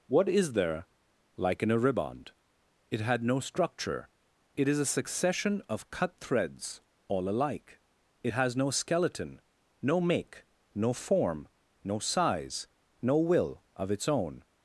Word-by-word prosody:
What 195 - +5
is 195 -7 +4
there 80 -6 0 0.5
like 90 +3 0
in 110 - +3
a 115 - +4
riband? 115 - 0 0.6
It 120 - -2
had 120 +1 +1
no 125 +3 +2
structure: 130 -1 -2 0.5
it 140 -1 +2
is 145 0 +3
a 145 - +2
succession 180 - +1
of 110 -3 -5
cut - - -3
threads 65 -2 -2 0.3
all 95 -1 -1
alike; - - -2 0.4
it 120 -2 -1
has 125 +1 +1
no 135 +1 +2
skeleton, 145 - 0 0.4
no 160 +9 +3
make, 175 -1 0 0.3
no 115 +4 +1
form, 100 - +1 0.4
no 105 +3 -2
size, 65 -8 +1 0.3
no 135 +5 +4
will 165 - +2
of 95 +1 -4
its 100 +6 -1
own. 85 - -1
120 Hz, 145 wpm, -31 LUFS, 95-145 Hz, 0.6 s, What